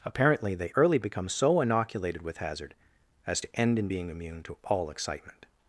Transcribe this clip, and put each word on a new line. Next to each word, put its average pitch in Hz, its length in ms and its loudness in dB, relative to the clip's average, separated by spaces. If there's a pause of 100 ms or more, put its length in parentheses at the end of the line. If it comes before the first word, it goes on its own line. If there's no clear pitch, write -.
Apparently 127 520 2
they 87 200 -6
early 160 220 6
become 101 300 -2
so 156 320 4
inoculated 113 600 0
with 82 160 -8
hazard 76 360 -8 (540)
as 90 140 -2
to - 160 -8
end 117 240 2
in 101 100 -2
being 92 220 -4
immune 82 340 -10
to 85 220 -12
all 92 240 -2
excitement. - 560 -10 (240)